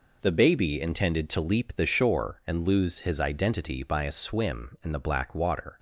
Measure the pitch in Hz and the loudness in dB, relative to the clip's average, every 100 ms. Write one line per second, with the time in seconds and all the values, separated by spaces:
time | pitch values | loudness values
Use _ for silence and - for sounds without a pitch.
0 | _ _ 101 82 135 156 85 71 82 85 | _ _ 0 6 6 6 0 0 -2 0
1 | 92 80 76 - 80 110 - - 82 - | 0 0 0 -2 0 0 -2 -2 0 2
2 | 123 80 53 - - 85 85 98 90 - | 2 2 -2 -8 -4 -2 2 4 2 0
3 | 90 73 71 73 104 87 78 65 67 76 | -2 0 -2 0 0 -2 -4 -6 -2 -2
4 | 71 - - 107 107 60 57 - 82 73 | 0 -2 -2 -2 -2 -4 -10 -10 -6 -4
5 | 78 69 65 80 87 76 - - | -2 -2 -4 -2 -2 -2 -8 -18